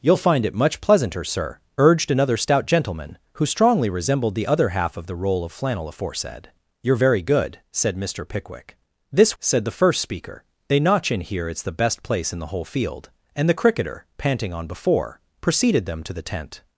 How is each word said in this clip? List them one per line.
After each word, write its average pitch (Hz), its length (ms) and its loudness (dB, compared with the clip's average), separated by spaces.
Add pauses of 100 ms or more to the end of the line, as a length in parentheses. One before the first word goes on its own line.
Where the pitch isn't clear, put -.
'You'll 165 140 6
find 151 280 2
it - 80 -2
much 127 280 0
pleasanter, 117 420 2
Sir,' 73 360 -6 (180)
urged 156 320 6
another 135 260 2
stout 135 300 0
gentleman, 85 540 -2 (140)
who 156 120 0
strongly 214 440 4
resembled 107 440 0
the 107 140 -2
other 147 220 2
half 87 280 -2
of 87 80 -10
the 90 100 -8
roll 92 300 -2
of 85 60 -12
flannel 104 360 -6
aforesaid. 67 640 -10 (320)
'You're 127 140 2
very 120 260 2
good,' 95 380 -2 (120)
said 101 240 -2
Mister 95 300 -6
Pickwick. - 520 -12 (360)
'This,' 208 260 4
said 117 260 0
the 110 140 -6
first 180 220 2
speaker; - 420 -10 (260)
'they 143 100 2
notch 175 320 2
in 101 100 0
here 85 280 -4
it's 82 140 -8
the 92 80 -4
best 113 300 -2
place 92 320 -4
in 87 60 -8
the 78 80 -8
whole 85 180 -6
field;' - 460 -6 (240)
and 151 120 0
the 170 80 2
cricketer, 143 520 0 (100)
panting 110 380 -2
on 82 120 -6
before, 80 540 -2 (220)
preceded 170 420 2
them 82 180 -6
to - 120 -10
the 82 80 -8
tent. - 400 -10 (140)